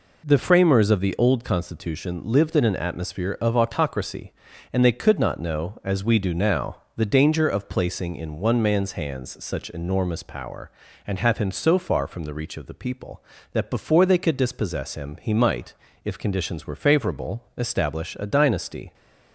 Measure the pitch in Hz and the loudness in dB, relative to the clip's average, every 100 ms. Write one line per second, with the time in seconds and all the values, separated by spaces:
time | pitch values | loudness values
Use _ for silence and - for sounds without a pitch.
0 | _ _ 147 143 - 180 180 123 104 101 | _ _ 2 2 6 6 8 6 6 4
1 | 98 - 123 131 - 92 - 85 82 80 | 2 2 2 2 0 -2 -2 -8 -6 -6
2 | 95 87 - 127 156 156 117 92 80 - | -4 -6 0 2 4 4 2 2 -4 -4
3 | 92 - 90 - 117 120 117 - 156 - | -6 -4 -4 0 0 2 0 0 -2 -2
4 | - - - _ - - - 123 123 120 | -6 -10 -12 _ -20 -20 -4 2 2 4
5 | 214 185 104 - 85 78 85 104 98 95 | 2 4 2 0 -4 -2 -4 -6 -4 -2
6 | 104 113 92 85 104 80 52 - _ - | 2 2 2 0 0 0 -2 -10 _ -4
7 | 107 135 147 160 156 101 - - 90 - | 2 4 4 2 0 -2 -2 -2 -2 -2
8 | 87 87 80 76 107 120 107 104 98 - | -6 -6 -8 -2 0 2 2 2 -2 -4
9 | 73 67 65 - - 90 - 85 85 95 | -6 -6 -10 -14 -8 -8 -6 -8 -2 0
10 | 92 82 - 76 60 50 57 _ - - | 0 -4 -8 -10 -10 -12 -16 _ -20 -16
11 | - 95 120 113 101 - 156 180 - 80 | -8 0 0 2 -2 0 2 2 2 -2
12 | 69 85 76 73 78 - 71 71 120 127 | 0 -6 -6 -6 -8 -10 -12 -8 -8 -8
13 | - - _ - _ 117 - 120 - 160 | -12 -16 _ -20 _ -4 -2 -6 2 4
14 | 185 180 175 135 127 - 95 78 69 - | 6 4 2 0 -2 -2 -4 -4 -6 -8
15 | 71 73 - 107 120 62 - - _ _ | -8 -8 -2 2 2 0 -8 -20 _ _
16 | 104 - 104 92 - 80 - 73 143 147 | -8 -4 -2 -2 -2 -6 -8 -2 2 2
17 | 104 71 67 113 _ - 123 - 76 78 | 0 -4 -6 -8 _ -8 -4 -2 -2 -2
18 | 80 - 101 139 147 92 - 69 50 _ | -6 -8 -2 2 2 0 -4 -12 -14 _
19 | _ _ _ | _ _ _